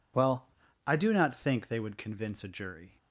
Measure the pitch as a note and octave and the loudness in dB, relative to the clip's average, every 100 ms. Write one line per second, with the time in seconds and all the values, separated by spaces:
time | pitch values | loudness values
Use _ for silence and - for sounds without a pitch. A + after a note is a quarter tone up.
0 | _ B2+ C3 C3 _ _ _ _ - D3+ | _ 2 2 2 _ _ _ _ 0 2
1 | G#3 G#3 D3+ - D3 B2 - A#2 G#2+ G2+ | 4 4 2 2 0 0 0 -4 -4 -8
2 | A2 G#2 G#2+ G2+ G2 - G2 E2 F2+ _ | -10 -6 -6 -6 -10 -10 -12 -12 -18 _
3 | _ | _